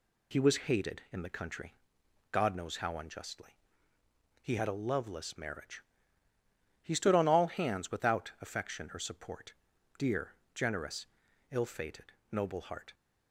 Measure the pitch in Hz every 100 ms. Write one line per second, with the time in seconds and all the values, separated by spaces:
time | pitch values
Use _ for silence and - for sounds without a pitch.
0 | _ _ _ 139 139 - - 113 85 -
1 | - 98 85 - 85 - - _ _ _
2 | _ _ _ - 107 90 85 - 87 82
3 | 82 - - - - _ _ _ _ _
4 | _ _ _ _ - 113 107 98 110 139
5 | 113 82 - - 76 73 - - _ _
6 | _ _ _ _ _ _ _ _ - 160
7 | 202 180 160 165 170 - 151 95 - 104
8 | 120 113 - - - 110 - - 76 90
9 | - - - 87 - - _ _ _ -
10 | 135 92 67 - _ - 123 101 73 -
11 | - _ _ _ _ 127 120 - 78 -
12 | - _ _ 104 101 92 - - - -
13 | _ _ _